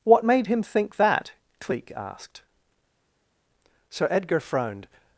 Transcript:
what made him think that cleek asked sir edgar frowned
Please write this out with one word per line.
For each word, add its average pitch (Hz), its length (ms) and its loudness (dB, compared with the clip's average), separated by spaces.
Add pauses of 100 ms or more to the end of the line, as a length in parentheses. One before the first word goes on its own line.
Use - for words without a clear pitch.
what 226 220 6
made 240 240 2
him 226 160 -2
think - 340 -4
that - 360 0 (280)
cleek - 360 -8
asked - 460 -14 (1500)
sir - 220 -2
edgar 175 280 0
frowned 110 480 -4 (300)